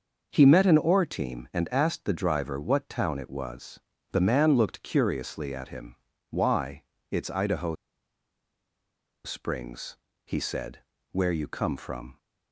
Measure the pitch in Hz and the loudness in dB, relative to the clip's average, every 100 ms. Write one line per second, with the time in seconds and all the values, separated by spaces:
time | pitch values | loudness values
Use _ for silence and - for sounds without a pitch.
0 | _ _ _ - 135 170 196 156 156 190 | _ _ _ 8 8 8 8 6 6 2
1 | 170 - 65 62 62 87 85 127 160 - | 0 -4 -6 -6 -4 -2 0 0 -2 -2
2 | - 87 90 76 67 69 80 139 _ - | -4 -2 0 0 -2 -6 -2 -2 _ -4
3 | 90 69 65 69 64 60 - - _ _ | -2 -2 -6 -8 -8 -10 -16 -20 _ _
4 | _ 90 92 131 156 131 107 - - 147 | _ 0 2 4 4 4 2 -2 -2 0
5 | 113 69 62 - 71 65 65 65 58 - | 0 -2 -6 -8 -6 -6 -8 -12 -14 -20
6 | _ _ _ 85 117 107 67 73 _ _ | _ _ _ -2 0 0 -4 -12 _ _
7 | _ 92 - 90 101 82 85 80 _ _ | _ -6 -4 -4 -2 -2 -2 -6 _ _
8 | _ _ _ _ _ _ _ _ _ _ | _ _ _ _ _ _ _ _ _ _
9 | _ _ - - - 67 60 60 - - | _ _ -14 -8 -4 -4 -6 -12 -14 -18
10 | _ _ _ 76 - 69 60 - _ _ | _ _ _ -4 -2 -6 -6 -14 _ _
11 | _ 95 90 85 73 - 95 67 - 62 | _ -2 0 0 -4 -4 -4 -4 -6 -10
12 | 60 - _ _ _ | -10 -18 _ _ _